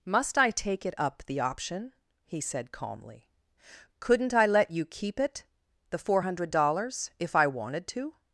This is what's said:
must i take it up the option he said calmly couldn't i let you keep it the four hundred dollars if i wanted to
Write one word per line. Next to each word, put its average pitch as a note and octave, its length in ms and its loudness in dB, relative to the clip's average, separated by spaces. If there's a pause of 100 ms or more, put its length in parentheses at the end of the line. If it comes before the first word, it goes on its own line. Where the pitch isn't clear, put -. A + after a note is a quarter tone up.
must G#3+ 320 0
i B3+ 140 4
take G3 340 -4
it F#3 120 -4
up C#3+ 280 -2
the C#3 140 -4
option E3+ 540 -4 (300)
he D#3+ 180 -8
said C3 300 -6
calmly A2 580 -12 (720)
couldn't B3 340 2
i A3+ 120 8
let G#3 260 4
you E3 140 -2
keep - 340 -6
it - 260 -2 (460)
the - 60 -4
four F#3+ 260 2
hundred F3+ 280 -4
dollars E3 680 0
if E3+ 180 -4
i D3+ 120 6
wanted C3 400 -6
to C#4 280 -8 (180)